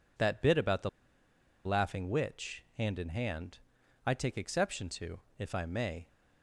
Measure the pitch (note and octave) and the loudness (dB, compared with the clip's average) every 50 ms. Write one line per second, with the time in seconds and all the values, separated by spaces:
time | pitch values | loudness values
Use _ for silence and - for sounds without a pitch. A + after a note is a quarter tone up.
0 | _ _ _ - A2 G#2 G#2 - - C3+ E3+ D#3 - G#2+ F#2+ F#2+ - G2+ _ _ | _ _ _ 2 2 2 2 4 4 4 4 6 4 2 0 2 0 -4 _ _
1 | _ _ _ _ _ _ _ _ _ _ _ _ _ F#2+ G2+ G2+ G2 - - G2 | _ _ _ _ _ _ _ _ _ _ _ _ _ 2 4 4 4 2 0 -4
2 | F#2 F2+ A2 D3+ C3 - - - - - - - _ _ _ - A2+ G#2+ G2 E2+ | -2 0 2 0 0 0 -4 -8 -10 -10 -10 -12 _ _ _ -2 0 0 0 0
3 | F2 D#2+ D#2+ A#2 B2 A2 E2 D#2 F2 F#2 - - - _ _ _ _ _ _ _ | -2 -2 -2 -2 0 0 -2 -2 -6 -8 -12 -18 -20 _ _ _ _ _ _ _
4 | _ B2+ C3 - - B2+ - A#2 F#2 - - E3+ G3 - - - G2 E2+ - - | _ 0 0 2 0 -2 -2 -2 -6 -2 0 0 0 0 0 -8 -6 -6 -6 -6
5 | F2 E2 F2 - - _ _ - G#2 - - F#2+ E2+ E2 F2 A2+ B2 G2 D#2+ E2 | -6 -8 -8 -10 -14 _ _ -8 -6 -4 -2 -4 -2 -2 -2 -2 -2 -2 -4 -6
6 | E2+ _ _ _ _ _ _ _ | -10 _ _ _ _ _ _ _